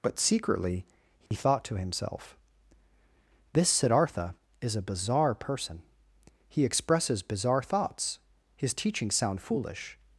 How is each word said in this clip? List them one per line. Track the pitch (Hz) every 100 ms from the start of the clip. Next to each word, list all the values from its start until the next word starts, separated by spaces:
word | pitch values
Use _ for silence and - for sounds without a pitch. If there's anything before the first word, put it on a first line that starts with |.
(But | 113 -
secretly | - 220 - 95 90 90 - _ _ _
he | _
thought | 107 135 135
to | -
himself: | 101 92 - - - - - _ _ _ - _ _ _ _ _ _ _
This | 151 175
Siddhartha | - 127 117 165 - 87 - _ _
is | 120
a | 110
bizarre | 98 95 98 135 151
person, | 110 - 135 - 82 - _ _ _ - _ _
he | -
expresses | 127 - - 165 - 110
bizarre | - 101 123 131
thoughts, | - 196 - - - - _ _ _ _
his | 131
teachings | - 214 - 107
sound | - 104 95
foolish. | - 220 101 - - - _